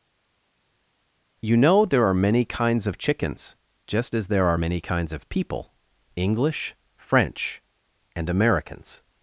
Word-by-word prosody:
You 115 +1 +2
know 180 - +7
there 130 - +3
are 95 -3 +3
many 105 +6 +3
kinds 115 -3 0
of 100 - -3
chickens - - -2 0.3
just 115 +2 -1
as 110 -5 -2
there 95 -3 +3
are 85 -1 +3
many 85 +1 -1
kinds 85 -1 -3
of 80 - -10
people, - - -5 0.4
English, 110 - -1 0.2
French, - - 0 0.6
and 85 0 -4
Americans. 95 -1 0
105 Hz, 130 wpm, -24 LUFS, 90-120 Hz, 0.6 s, know